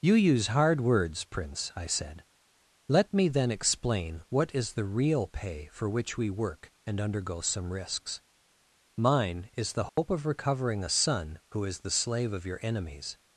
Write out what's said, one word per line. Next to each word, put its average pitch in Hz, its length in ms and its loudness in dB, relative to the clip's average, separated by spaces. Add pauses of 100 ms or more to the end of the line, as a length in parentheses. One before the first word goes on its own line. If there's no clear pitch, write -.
"You 190 120 8
use 165 320 6
hard 147 340 4
words, 98 440 2
Prince," - 500 -6
I 87 100 -8
said; 78 380 -6 (680)
"let 165 240 4
me 190 140 4
then 131 240 2
explain 90 800 0
what 127 260 0
is 123 180 -2
the 113 100 -2
real 123 440 2
pay 78 420 -8
for 107 200 -4
which 117 260 -2
we 110 140 0
work 98 420 -6 (140)
and 104 160 -2
undergo 95 400 -4
some 90 280 -4
risks. - 520 -8 (760)
Mine 110 640 2
is 113 160 -4
the 117 100 -2
hope - 260 -2
of 160 160 -2
recovering 131 600 0
a 87 40 -6
son 85 520 0 (100)
who 104 140 -2
is 95 160 -6
the 92 100 -8
slave 117 420 0
of 92 140 -6
your 90 160 -6
enemies. 90 560 -6 (180)